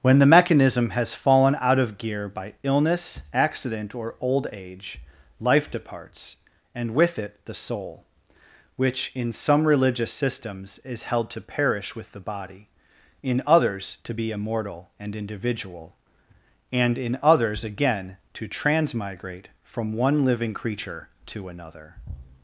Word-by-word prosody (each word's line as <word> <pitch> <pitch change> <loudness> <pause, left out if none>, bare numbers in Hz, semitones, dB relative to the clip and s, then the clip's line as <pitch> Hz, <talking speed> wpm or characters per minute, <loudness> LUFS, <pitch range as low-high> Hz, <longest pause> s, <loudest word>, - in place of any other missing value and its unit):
When 130 0 +7
the 140 - +8
mechanism 140 -7 +7
has 120 -2 -1
fallen 135 0 +5
out 130 +1 +3
of 115 -6 0
gear 105 -3 -5
by 95 -1 -10
illness, 150 - +1
accident, 105 -2 -1
or 115 -2 -7
old 130 +2 0
age, 95 -6 -12 0.4
life - - +3
departs, - - -10 0.4
and 120 -1 -5
with 170 +3 +3
it 105 -1 -7
the - - -10
soul, - - -4 0.7
which 130 0 0
in 120 -2 -3
some 145 +7 +3
religious 130 -6 +3
systems 100 -8 -3
is 125 -3 -7
held 115 -2 -2
to - - -9
perish - - -2
with - - -13
the 100 - -13
body, 100 0 -10 0.5
in 130 0 -1
others 140 -12 +3
to 115 - -6
be 110 0 -4
immortal 105 -4 -5
and 105 0 -9
individual, 105 -5 -6 0.8
and 120 -1 +2
in 125 0 -3
others 115 -9 +4
again 105 -4 -2 0.2
to 110 - -9
transmigrate 100 - -2 0.2
from 110 -3 -5
one 135 +6 +2
living 120 -4 0
creature 110 -2 -7 0.2
to 95 -4 -10
another. 85 -2 -16
115 Hz, 140 wpm, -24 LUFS, 105-130 Hz, 0.8 s, the